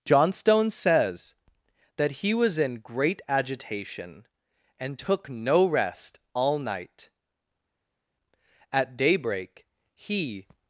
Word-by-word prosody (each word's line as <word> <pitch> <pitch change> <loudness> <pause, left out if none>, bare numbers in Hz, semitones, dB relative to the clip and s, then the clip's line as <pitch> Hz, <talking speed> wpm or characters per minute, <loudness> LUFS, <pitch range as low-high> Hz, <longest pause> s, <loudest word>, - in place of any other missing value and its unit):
Johnstone 195 +9 +5
says 165 - +2 0.6
that 145 -1 +1
he 205 +2 +1
was 230 -7 +2
in 125 -6 -1
great 135 - -2
agitation, 135 -7 -4 0.6
and 135 0 -7
took 195 +3 -2
no 135 +9 +3
rest 165 - -2
all 140 +4 +1
night. 95 -9 -8 1.6
At 130 -2 0
daybreak 125 - 0 0.3
he 135 - -4
140 Hz, 95 wpm, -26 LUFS, 125-180 Hz, 1.6 s, Johnstone